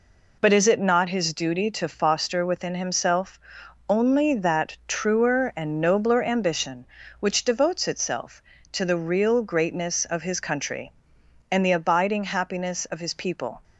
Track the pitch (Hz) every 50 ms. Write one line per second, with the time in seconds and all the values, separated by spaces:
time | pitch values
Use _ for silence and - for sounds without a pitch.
0 | _ _ _ _ _ _ _ _ - 208 202 208 196 226 208 - 196 190 175 175
1 | 185 175 185 196 170 160 151 - 165 165 170 180 202 220 208 - 180 156 - -
2 | 175 156 156 156 - - - 180 175 180 180 - - 175 180 180 185 185 180 -
3 | - 180 175 180 196 - - - _ - - - - - - - - - 202 220
4 | 240 254 269 285 302 302 285 214 180 175 160 151 143 - - - _ - - -
5 | - 214 214 226 233 240 247 262 262 240 - 160 160 151 151 156 160 170 185 208
6 | 208 233 233 247 240 - 240 240 202 175 156 - - 139 131 123 123 _ - -
7 | - - - - - 202 208 - - 254 233 226 285 330 370 - - 175 147 -
8 | - - 127 123 143 147 - - _ _ - - - _ - - 190 175 180 170
9 | 165 165 180 190 208 220 233 247 226 196 170 160 160 170 - 180 170 175 170 -
10 | - - 170 170 156 185 180 - - - 151 143 - - - 127 120 - _ _
11 | _ _ - _ _ - _ - _ _ 185 190 190 185 180 170 165 185 170 175
12 | 185 202 214 208 202 185 190 185 180 _ 190 180 185 180 180 - - - 180 160
13 | 170 156 - - - 185 165 - 135 117 - - _ _ _